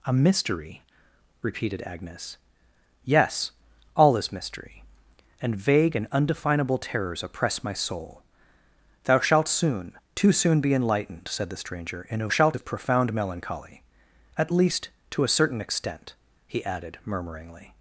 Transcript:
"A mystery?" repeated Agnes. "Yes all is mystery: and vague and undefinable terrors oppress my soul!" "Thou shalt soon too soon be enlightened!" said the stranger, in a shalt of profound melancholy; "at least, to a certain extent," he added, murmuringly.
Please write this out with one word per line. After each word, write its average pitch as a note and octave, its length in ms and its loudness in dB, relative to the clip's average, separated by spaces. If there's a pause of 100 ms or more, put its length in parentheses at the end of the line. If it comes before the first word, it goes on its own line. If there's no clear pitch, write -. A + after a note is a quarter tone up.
"A C3 80 0
mystery?" A#2+ 680 2 (580)
repeated A2 420 -4
Agnes. F2 540 -12 (640)
"Yes - 480 2 (420)
all D3+ 220 8
is G#2 160 -4
mystery: - 520 -12 (580)
and A#2 140 -2
vague C#3+ 420 4
and G#2+ 160 -4
undefinable D3 640 0
terrors F#2 460 -6
oppress - 400 -2
my G#2 100 -4
soul!" E2 500 -8 (800)
"Thou C3 160 4
shalt D#3 300 2
soon G#2 440 -2 (220)
too G3+ 160 6
soon D#3+ 300 4
be C#3 120 2
enlightened!" G#2+ 540 0
said G2 220 -4
the F#2 80 -8
stranger, F2 520 -10
in A2 120 -4
a A2 60 -4
shalt D#3 300 2
of B2+ 120 -8
profound B2 480 0
melancholy; F2+ 720 -6 (540)
"at D#3+ 140 -2
least, F3+ 380 2 (200)
to - 140 0
a B2 100 0
certain C3 280 2
extent," - 540 -8 (300)
he - 180 -6
added, F2 420 -6
murmuringly. E2+ 760 -8